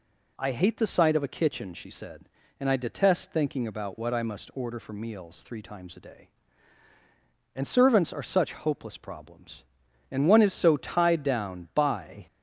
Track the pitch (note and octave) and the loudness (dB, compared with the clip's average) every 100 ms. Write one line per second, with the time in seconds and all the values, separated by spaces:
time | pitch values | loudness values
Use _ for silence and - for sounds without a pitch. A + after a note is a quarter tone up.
0 | _ _ _ - C3+ A#2+ G3+ A3 A3 - | _ _ _ -6 -6 2 0 2 0 4
1 | D#3+ D3+ C#3 - D#3+ - G2+ F2 F#2+ - | 4 4 -2 0 -2 0 -10 -10 -12 -12
2 | F2+ D#2+ - _ _ _ C3+ C3 A#2+ - | -12 -14 -20 _ _ _ 0 0 -2 2
3 | G3 F3 - D#3+ C#3+ C3+ A#2 G#2+ G2+ F#2+ | 4 4 0 -2 0 -2 -4 -4 -8 -4
4 | A#2 A#2+ A2+ G2+ - C3+ A#2+ A#2 - G#2 | -2 -2 -4 -6 -10 -8 -6 -8 -10 -8
5 | A2+ G2+ E2+ - - A2+ - G2+ F2+ - | -8 -8 -12 -16 -10 -10 -10 -12 -12 -14
6 | - E2+ F2 _ _ _ _ _ _ _ | -18 -20 -20 _ _ _ _ _ _ _
7 | _ _ _ _ _ C3 C3+ - C4 A3+ | _ _ _ _ _ -8 -2 4 6 6
8 | E3 - - F#3+ D3+ - D#3+ C#3+ A2 - | 2 -4 -2 0 0 -2 -4 -4 -8 -12
9 | - E2 D#2 E2+ F#2 - _ _ _ _ | -12 -14 -14 -20 -20 -20 _ _ _ _
10 | _ C3+ D3+ A3 G#3 - F3 D3 - - | _ 0 6 6 6 4 4 4 0 2
11 | E3+ E3+ C#3 A#2+ G2+ F2+ F2 - D3 G#2+ | 2 2 0 -2 -2 -8 -4 0 0 -2
12 | D#2+ F2 - _ | -8 -16 -18 _